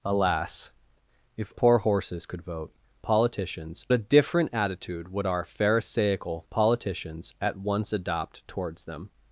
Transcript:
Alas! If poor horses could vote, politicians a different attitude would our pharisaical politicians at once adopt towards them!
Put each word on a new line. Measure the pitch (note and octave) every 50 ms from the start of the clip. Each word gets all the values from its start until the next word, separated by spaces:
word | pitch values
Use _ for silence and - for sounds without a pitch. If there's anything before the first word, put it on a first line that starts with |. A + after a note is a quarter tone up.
| _
Alas! | G2 G2+ G2+ F#2+ F#2 E2+ D#2 D#2+ - - - - - _ _ _ _ _ _ _ _ _ _ _ _ _
If | - G#2+ -
poor | - - - A#2+ A#2+ A2+
horses | - A2 G2+ G2 - - F2+ E2+ -
could | - - E2+ E2
vote, | F2 E2+ D#2+ D#2+ - _ _ _ _ _ _
politicians | - - A2 G#2+ A#2 A#2+ - - F#2+ - - F2 D#2+ D#2+ F2 - - _
a | B2+ A#2
different | G#2 _ C#3+ D3 C#3+ - - F3 E3 -
attitude | - A2+ G#2 G2 F#2 - - - F2+ E2+ E2+ F2+
would | F#2 G2+ F#2+
our | F#2+ F2+ F2+ E2+
pharisaical | - - - G#2+ G#2 A2 A#2 - - - A#2 G#2+ G2+ G2 - - F#2 E2 E2 - _
politicians | - A#2 G#2+ A2+ A#2+ A#2 - G2+ F2 - - E2 D#2+ D#2+ E2 - - _
at | G2+ G#2 -
once | F#2 G2 G2+ G2+ G#2 G#2+ -
adopt | A2 G2 F2 G2 E2+ E2 D#2+ _ - - _
towards | - - G2+ F2+ E2 D#2+ - -
them! | - D#2+ D2+ F#2 G#2 _ _ _ _